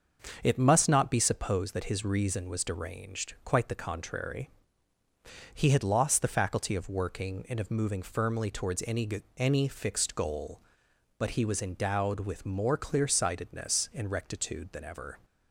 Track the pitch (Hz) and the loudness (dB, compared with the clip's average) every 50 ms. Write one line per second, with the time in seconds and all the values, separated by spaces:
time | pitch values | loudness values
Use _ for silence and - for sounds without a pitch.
0 | _ _ _ _ - - - - - 120 113 - 127 131 156 170 - - 151 135 | _ _ _ _ -16 -16 -14 0 2 2 4 6 6 6 8 8 6 6 6 6
1 | - - - 120 - - 113 - - - 104 92 95 101 - 92 - - 107 95 | 6 4 2 2 4 2 2 0 0 0 0 0 0 -2 -4 -6 -4 -2 -4 -2
2 | 107 101 98 101 101 98 90 98 87 90 90 90 - - 85 87 87 85 92 95 | 0 0 2 2 2 2 0 -2 -4 -4 -4 -4 -2 -4 -4 -6 -6 -8 -8 -12
3 | 95 95 95 - - - - - - - - 127 - - - - - - 85 85 | -14 -12 -8 -8 -8 -8 -10 -16 -2 2 4 4 4 2 -6 -6 -4 -6 -6 -6
4 | - - - - - - - - 131 - - _ _ _ _ _ _ _ _ _ | -6 -6 -6 -6 -6 -6 -6 -8 -8 -10 -12 _ _ _ _ _ _ _ _ _
5 | _ _ _ _ _ - - - - - - - - 143 131 139 - 98 104 117 | _ _ _ _ _ -20 -18 -18 -18 -18 -2 2 4 6 6 6 4 4 4 4
6 | 135 151 - - - 117 - - 101 90 - 110 - - 104 90 - - 95 95 | 4 4 4 2 2 2 2 2 2 2 0 -2 -2 0 -2 -2 -2 -4 -2 -2
7 | 92 85 - - 92 95 92 98 - - 127 110 107 - 113 110 110 104 104 95 | -2 -2 -4 -4 -6 -4 -4 -8 -6 -6 -4 -4 -2 -2 0 0 0 0 -2 -4
8 | 90 - - 117 110 113 113 113 110 101 - - 104 92 90 - - - 113 117 | -6 -4 -2 0 0 0 0 0 -2 -2 -2 -2 -2 -2 -2 -2 -2 -2 -2 -2
9 | 117 104 104 101 - _ _ - 127 135 143 139 139 131 - - - 107 - - | -2 -2 -4 -8 -8 _ _ 0 2 4 4 4 2 0 -2 -4 -4 -4 0 0
10 | - - - - 90 78 76 73 71 - - - - _ _ _ _ _ _ _ | -2 -2 0 -2 -2 -2 -2 -4 -6 -8 -10 -14 -16 _ _ _ _ _ _ _
11 | _ _ _ _ 117 107 - 131 113 107 104 - 107 95 90 - 104 98 101 101 | _ _ _ _ -4 -2 0 0 2 2 0 -2 -2 -6 -4 -2 0 0 2 2
12 | 98 101 101 98 95 98 87 - - 98 95 98 104 120 147 - - - - 143 | 2 0 0 -2 -4 -4 -6 -6 -4 -4 -2 0 2 2 2 0 0 0 2 2
13 | 143 139 - - - 90 87 87 - - - 82 82 - - - - - - 143 | 2 4 2 2 2 0 0 -2 -8 -10 -10 -10 -4 -2 0 0 0 -2 -4 -6
14 | 104 98 95 85 - - - - - - - 80 82 92 - 80 - 78 82 76 | -4 -2 -2 -4 -4 -6 -6 -6 -4 -6 -6 -8 -8 -10 -10 -10 -10 -10 -10 -10
15 | - 73 - - - _ _ _ _ _ | -12 -12 -14 -16 -20 _ _ _ _ _